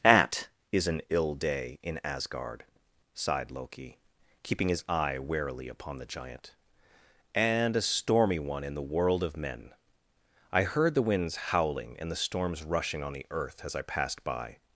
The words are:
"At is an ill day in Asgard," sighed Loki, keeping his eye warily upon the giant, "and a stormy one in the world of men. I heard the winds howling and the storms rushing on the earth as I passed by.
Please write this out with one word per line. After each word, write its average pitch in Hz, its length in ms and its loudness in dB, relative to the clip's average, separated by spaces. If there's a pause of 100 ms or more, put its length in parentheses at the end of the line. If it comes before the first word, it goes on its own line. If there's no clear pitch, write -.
"At 110 440 8 (240)
is 87 160 2
an 80 240 -2
ill 80 240 2
day 69 480 -4
in 82 200 -6
Asgard," 73 640 -8 (480)
sighed 65 380 -2
Loki, 64 480 -12 (420)
keeping 98 280 0
his 87 200 0
eye 73 300 0
warily 69 480 -4
upon 65 320 -10
the 62 80 -10
giant, - 480 -12 (800)
"and 113 400 4
a 110 80 2
stormy 110 560 4
one 71 240 -4
in 71 100 -6
the 73 80 -4
world 87 400 2
of 80 160 -4
men. 65 380 -8 (760)
I 95 120 4
heard 151 320 2
the 131 100 4
winds 90 300 2
howling 71 640 0
and 82 120 -4
the 82 120 -4
storms 87 400 -2
rushing 78 400 -2
on 71 100 -6
the 69 160 -12
earth 78 340 -6
as 73 120 -8
I 71 80 -4
passed - 400 -4
by. 60 340 -6 (180)